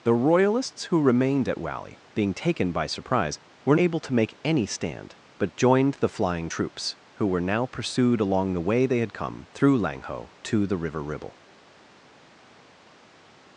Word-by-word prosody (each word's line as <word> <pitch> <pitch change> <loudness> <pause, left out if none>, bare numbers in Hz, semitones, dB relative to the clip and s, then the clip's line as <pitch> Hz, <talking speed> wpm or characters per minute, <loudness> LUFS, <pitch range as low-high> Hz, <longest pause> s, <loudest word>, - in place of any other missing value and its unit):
The 115 - +4
Royalists 190 - +3
who 175 -4 +2
remained 130 -2 +3
at - - -2
Whalley, - - -9
being 100 -3 +1
taken 155 - -1
by 80 -2 -2
surprise, - - -1 0.3
were 140 +3 +5
able 170 -1 +2
to 140 - -8
make 110 -3 +1
any 155 -6 +2
stand, - - -7 0.2
but - - -3
joined 130 +2 +4
the 115 - 0
flying 85 -3 -3
troops, - - -4 0.2
who 105 - -1
were 90 -2 0
now 105 +8 0
pursued 120 -1 +1
along 95 -2 +1
the 85 - -2
way 115 +9 +2
they 125 -3 +1
had 110 -3 -3
come, - - -9
through 140 -3 +4
Langho 70 -8 -6
to 100 -3 0
the 100 - 0
River 80 -2 -6
Ribble. 75 +1 -10
115 Hz, 165 wpm, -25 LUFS, 95-135 Hz, 0.3 s, were